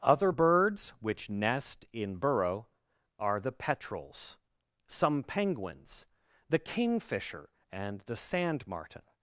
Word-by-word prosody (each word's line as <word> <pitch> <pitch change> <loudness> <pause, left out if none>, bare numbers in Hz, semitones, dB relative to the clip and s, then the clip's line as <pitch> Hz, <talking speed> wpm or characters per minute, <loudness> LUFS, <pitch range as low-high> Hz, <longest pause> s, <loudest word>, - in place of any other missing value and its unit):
Other 185 +8 +7
birds 180 +5 +5
which 110 -1 -3
nest 110 +6 -1
in 105 -4 -5
burrow 100 -3 +1 0.5
are 105 0 +1
the 130 - -2
Petrels, - - -5 0.5
some 145 -2 +2
Penguins, 180 - -3 0.4
the 160 - +4
Kingfisher, 235 -1 -2 0.2
and 100 +1 -7
the 115 +3 -7
Sand 155 - -1
Martin. - - -10
130 Hz, 110 wpm, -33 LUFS, -, 0.5 s, Other